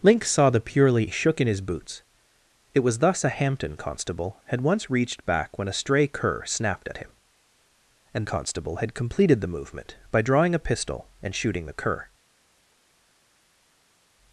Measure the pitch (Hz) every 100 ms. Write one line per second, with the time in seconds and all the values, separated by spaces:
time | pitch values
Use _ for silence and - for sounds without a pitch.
0 | 190 226 - - 139 117 - 143 135 120
1 | 110 - 160 156 120 98 92 82 - -
2 | _ _ _ _ _ _ _ 143 123 113
3 | 165 180 135 - 139 135 73 76 - 69
4 | - 85 90 - - 123 139 196 - 127
5 | 123 - - 85 73 - 98 - - 139
6 | 143 - 110 60 - - 110 87 - -
7 | - _ _ _ _ _ _ _ _ _
8 | _ - 104 95 65 92 76 85 110 -
9 | 120 - 196 120 95 80 71 69 - -
10 | - 113 113 135 175 165 - 120 - 67
11 | - _ 92 - 113 90 78 - 117 82
12 | - _ _ _ _ _ _ _ _ _
13 | _ _ _ _ _ _ _ _ _ _
14 | _ _ _